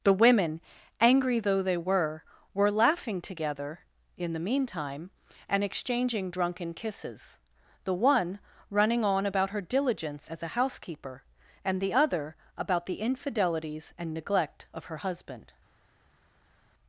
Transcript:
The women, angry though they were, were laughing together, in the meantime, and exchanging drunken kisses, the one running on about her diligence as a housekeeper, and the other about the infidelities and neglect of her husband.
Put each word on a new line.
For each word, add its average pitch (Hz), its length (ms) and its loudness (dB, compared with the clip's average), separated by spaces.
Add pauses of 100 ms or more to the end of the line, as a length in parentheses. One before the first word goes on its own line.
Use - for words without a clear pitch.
The 196 100 6
women, 190 480 4 (380)
angry 254 400 4
though 196 220 2
they 185 160 0
were, 170 460 0 (300)
were 202 180 4
laughing 214 500 2
together, 151 600 -6 (360)
in 170 160 -4
the 165 60 -4
meantime, 180 720 -4 (360)
and 202 160 0
exchanging 240 680 -2
drunken 175 420 -2
kisses, 151 640 -10 (440)
the 190 100 -2
one 202 460 2 (320)
running 220 340 2
on 196 220 2
about 190 240 0
her 208 100 -4
diligence 185 680 -2
as - 160 -10
a 160 140 -6
housekeeper, 160 680 -4 (400)
and 190 160 0
the 190 120 0
other 185 440 0 (200)
about 175 280 -2
the 185 160 -4
infidelities 180 1000 -2
and 165 140 -6
neglect 165 600 -2
of 165 120 -10
her 156 140 -8
husband. 143 580 -8 (1300)